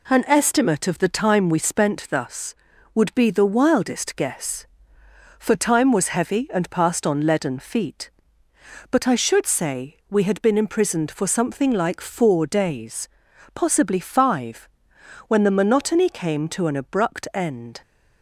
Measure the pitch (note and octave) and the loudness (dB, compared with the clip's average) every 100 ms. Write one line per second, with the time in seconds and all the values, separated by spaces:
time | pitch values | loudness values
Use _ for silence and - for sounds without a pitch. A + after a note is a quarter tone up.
0 | - C4 - D4 - - A#3 D3+ - E3+ | 2 0 4 2 4 2 2 0 -2 -2
1 | F#3 - G#3+ G#3 F3+ D#3+ - - G#3 G3+ | -2 0 2 2 2 0 0 0 0 0
2 | - C#3 A#2 - - - _ _ _ A3 | -4 -6 -6 -12 -14 -16 _ _ _ 0
3 | G3+ - A#3 G3 G3+ A3 D4 C#4+ E3 - | 0 2 2 4 2 4 4 2 0 -6
4 | - - C#3 - - - - _ _ - | -10 -6 -6 -4 -10 -10 -14 _ _ -20
5 | - - - - - A3+ - A#3 C4 A3 | -20 -20 -20 -10 -2 0 2 4 4 2
6 | - F#3 E3 G3+ C#4 F#3 E3+ - E3+ F3 | 0 -2 -2 -2 -2 -4 -4 0 0 0
7 | E3+ C#3+ D#3 D#3 D3 C3 - A#3 D#3 _ | -2 0 0 0 -2 -8 -6 -4 -4 _
8 | - _ _ _ _ _ - - - B3+ | -18 _ _ _ _ _ -20 -20 -4 -2
9 | B3+ A#3+ - G4 - - D#3+ C3 C3+ _ | 2 0 2 0 0 -2 -2 -6 -10 _
10 | _ G3+ G3 G3 A3+ G#3 G#3+ - G#3 E3 | _ -2 0 0 0 2 0 0 0 0
11 | D3+ - F#3+ - A#3+ - C#4 G#3+ E3+ - | -4 -4 -2 -2 -2 0 0 0 -2 -4
12 | - - A#3 F3 D#3 G#3 F#3+ B2+ A2 - | -12 2 4 4 0 0 -2 -6 -10 -12
13 | - _ _ _ - - E4 - F3 F#3 | -14 _ _ _ -18 -4 0 2 2 -2
14 | - - C4 E3 A#2 A2+ - _ _ _ | 0 2 2 0 -6 -14 -20 _ _ _
15 | - - - A3 G3+ G3 G3+ C4+ - E4+ | -20 -20 0 2 4 4 4 2 2 2
16 | F4+ - F3 D3+ D#3 - E3 C#3 C3 F#3+ | 0 -2 -4 -2 -4 -2 -2 -2 -4 -2
17 | A3+ - - G3+ F3 B2 A#2 A2+ _ _ | -2 -4 -8 -6 -6 -8 -14 -18 _ _
18 | _ _ | _ _